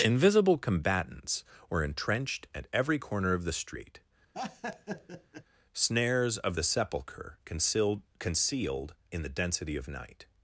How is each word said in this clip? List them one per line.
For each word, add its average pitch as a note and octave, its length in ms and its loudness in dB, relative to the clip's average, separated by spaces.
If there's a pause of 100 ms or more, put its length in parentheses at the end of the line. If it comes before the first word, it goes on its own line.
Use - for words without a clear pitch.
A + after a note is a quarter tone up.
Invisible F#3 540 8
combatants F2 840 0 (260)
were E2+ 140 2
entrenched G#2+ 720 -2
at D2 180 -8
every C3+ 240 2
corner G2 360 0
of F2+ 100 0
the E2+ 100 -2
street; - 460 -10 (1700)
snares A#2+ 640 2
of F2+ 200 -2
the E2 100 0
sepulchre - 800 -4
concealed G#2 600 0 (160)
concealed D#2+ 760 -2 (180)
in E2+ 100 -4
the C#2+ 60 -6
density E2 480 -4
of C2 100 -6
night. C2+ 420 -12 (160)